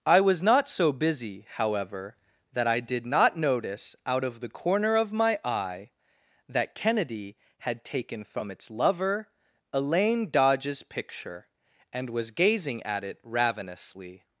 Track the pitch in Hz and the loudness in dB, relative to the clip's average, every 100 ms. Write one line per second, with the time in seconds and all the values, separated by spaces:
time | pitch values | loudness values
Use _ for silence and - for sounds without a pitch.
0 | - 180 196 175 190 254 269 - 165 135 | 6 6 6 4 4 4 2 2 2 4
1 | 160 143 113 98 - - 110 104 98 98 | 0 0 -6 -10 -14 -2 0 0 -4 -8
2 | 98 _ _ _ _ 123 117 117 120 123 | -10 _ _ _ _ -2 0 0 0 -4
3 | 117 147 240 165 151 127 107 101 - - | 0 4 4 4 0 0 -2 -8 -10 -8
4 | - 131 127 117 117 - 175 196 214 220 | -2 -2 -2 -6 -10 -4 0 2 2 2
5 | 220 220 226 226 123 110 92 90 107 _ | 0 0 0 0 -2 -2 -4 -8 -14 _
6 | _ _ _ _ _ 123 113 - 220 233 | _ _ _ _ _ -2 -2 -2 0 0
7 | 143 110 101 - _ _ - 117 - 139 | -2 -6 -8 -14 _ _ -6 -6 -4 -6
8 | 120 110 104 123 104 95 - 110 147 175 | -6 -10 -8 -8 -8 -10 -12 0 0 2
9 | 190 208 214 _ _ _ _ 139 139 170 | -2 -4 -8 _ _ _ _ -2 0 2
10 | 208 233 202 143 135 135 139 139 - - | 2 0 0 4 4 4 -2 -6 -6 -8
11 | - - - 87 _ _ _ _ _ 127 | -8 -12 -12 -12 _ _ _ _ _ -8
12 | 127 117 113 107 190 220 156 117 101 101 | -4 -4 -4 2 2 2 -4 -6 -4 -4
13 | 98 - 120 117 120 107 92 90 - 95 | -4 -10 -4 2 2 0 -8 -10 -12 -12
14 | 90 92 _ _ | -14 -16 _ _